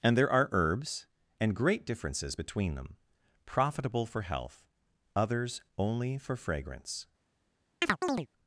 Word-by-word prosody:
And 115 +1 +7
there 140 +2 +7
are 130 +2 +6
herbs, 95 - +2 0.4
and 110 -2 +3
great - - +3
differences - - -3
between 95 -7 -2
them 65 -1 -11 0.5
profitable 130 -3 +1
for 110 -1 -4
health, 65 - -6 0.5
others 120 +3 +1 0.2
only 120 +6 0
for 135 -1 -4
fragrance. 125 - -5
120 Hz, 115 wpm, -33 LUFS, 100-130 Hz, 0.5 s, And